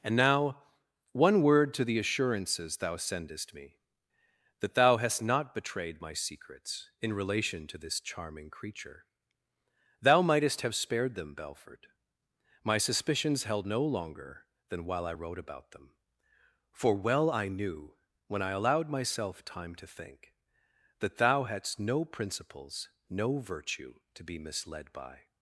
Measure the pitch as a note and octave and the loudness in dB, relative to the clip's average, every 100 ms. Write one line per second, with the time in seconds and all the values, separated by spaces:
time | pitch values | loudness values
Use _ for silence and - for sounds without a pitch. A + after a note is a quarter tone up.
0 | A2 A#2 C3 C#3 C#3+ C3 _ _ _ _ | 2 4 6 4 2 -4 _ _ _ _
1 | _ B2 F3 G#3 D3 D3 C#3+ - A#2+ A2+ | _ 4 6 8 8 6 4 0 0 0
2 | G2+ - B2+ G#2+ F2+ - E2 - F2+ E2+ | 0 0 0 0 -2 -4 -6 -4 -4 -4
3 | - F#2 D#2 D#2 - D2 C#2+ _ _ _ | -4 -6 -8 -10 -10 -12 -18 _ _ _
4 | _ _ _ _ _ _ G2+ - B2+ A#2 | _ _ _ _ _ _ -2 4 6 6
5 | A#2 - A2+ C3+ C3+ A2 - G2 E2+ D#2 | 2 0 2 0 0 -8 -6 -6 -6 -8
6 | D#2+ D#2 - D2 - C2 - - - _ | -10 -6 -8 -10 -18 -14 -10 -10 -12 _
7 | A2+ G2+ G2 G#2+ A2 F2 D#2 D#2+ D#2+ - | -4 -2 0 0 0 -6 -10 -12 -6 -6
8 | - - E2 D2+ D2+ - G#2 - - - | -6 -8 -10 -10 -14 -12 -12 -12 -16 -18
9 | _ _ _ _ _ _ _ _ _ _ | _ _ _ _ _ _ _ _ _ _
10 | C3 E3 F3 D3+ D3 - B2 G#2+ - A#2 | 8 8 8 4 4 0 -2 -2 -2 0
11 | B2+ G2 D2+ C#2+ D2+ C#2+ - - - _ | 0 -4 -10 -10 -12 -12 -18 -20 -20 _
12 | _ _ _ _ _ _ A2 G#2+ - A#2 | _ _ _ _ _ _ 0 2 2 0
13 | - C#3+ D#3 C#3 G#2+ G#2 G2 A2 D3+ A2 | 0 0 0 0 0 -4 -2 -2 0 -2
14 | E2 D2+ C#2 C2+ _ _ _ F2 E2+ F2+ | -4 -10 -14 -18 _ _ _ -8 -4 -4
15 | E2+ E2 E2 F2 D2 C#2 _ - C#2 _ | -4 -6 -8 -10 -10 -14 _ -20 -20 _
16 | _ _ _ _ _ _ _ - B2+ G2+ | _ _ _ _ _ _ _ 2 2 4
17 | G#2 C3+ D#3+ A#2+ G2 F#2+ G2+ D#2 D2+ _ | 2 2 2 0 -2 -4 -4 -6 -14 _
18 | _ _ _ G2+ F#2+ G2 A2+ D#3 D#3 C3+ | _ _ _ -4 -2 0 2 0 0 -4
19 | B2 - G2+ - - F2+ E2+ E2+ - - | -4 -4 -6 -8 -14 -12 -12 -12 -16 -16
20 | D2 C#2 - _ _ _ _ _ _ _ | -16 -18 -20 _ _ _ _ _ _ _
21 | G2+ - A#2+ C#3 A#2+ G2+ - - G#2 C#3 | -4 4 4 6 0 -4 -6 -4 0 0
22 | D#3+ - G2+ - E2+ C#2+ C#2 - - _ | -2 -4 -6 -6 -10 -16 -12 -12 -12 _
23 | _ F#2 A#2 C#3+ A2+ D#2+ - - C2 B1 | _ -2 0 -2 -4 -8 -6 -8 -10 -16
24 | _ - E2+ E2+ D#2 - D#2+ D#2 C#2+ C#2+ | _ -18 -12 -10 -8 -10 -8 -12 -12 -14
25 | C2 C2 _ _ | -14 -18 _ _